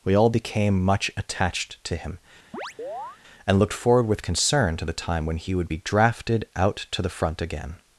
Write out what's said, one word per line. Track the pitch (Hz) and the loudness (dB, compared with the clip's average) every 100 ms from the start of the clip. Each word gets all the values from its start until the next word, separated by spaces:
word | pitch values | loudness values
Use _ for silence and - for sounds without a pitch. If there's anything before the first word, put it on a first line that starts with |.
We | 92 | 4
all | 98 117 | 6 6
became | 117 - 110 104 95 | 4 -2 0 2 2
much | 92 101 - | 2 2 -2
attached | - - - 90 - - - | -6 -8 -2 -2 -2 -8 -10
to | - | -8
him, | 82 80 87 _ - _ - - - 508 698 932 - - - - | -8 -8 -12 _ -20 _ -14 -14 -12 -10 -10 -12 -18 -20 -8 2
and | 98 | 2
looked | - | 2
forward | - 120 123 113 | 0 4 4 4
with | 104 | 0
concern | - 85 - 147 101 82 | 0 -2 2 2 2 0
to | 82 | -4
the | |
time | - - 82 78 | -6 -2 -2 -2
when | 85 | -4
he | - | -2
would | 92 85 | -2 -2
be | 82 | -6
drafted | - 104 117 113 - 113 - - | 0 4 4 2 -2 -2 -2 0
out | 98 - - | 0 0 -8
to | - | -4
the | 90 | -4
front | - 85 85 | -2 -2 -2
again. | 85 78 80 82 _ | -6 -6 -10 -14 _